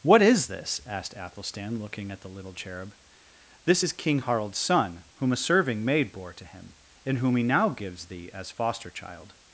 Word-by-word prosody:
"What 225 - +9
is 220 -1 +7
this?" - - -5
asked - - -7
Athelstan, 100 +5 -8
looking 105 -1 -9
at 95 -1 -12
the - - -15
little 95 0 -14
cherub. 95 +2 -11 0.7
"This 180 +2 +5
is 180 - +1
King 150 -4 0
Harald's 115 -6 -2
son, 90 - +1
whom 130 -1 0
a 125 - 0
serving 125 - +2
maid 140 +2 +2
bore 90 -2 -13
to - - -17
him, - - -19 0.3
and 135 -1 -1
whom 125 0 +2
he 120 - +2
now 135 - +4
gives 90 - -10
thee 90 -1 -13
as 95 -1 -10
foster 115 +3 -4
child!" - - -14
110 Hz, 195 wpm, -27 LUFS, 95-135 Hz, 0.7 s, What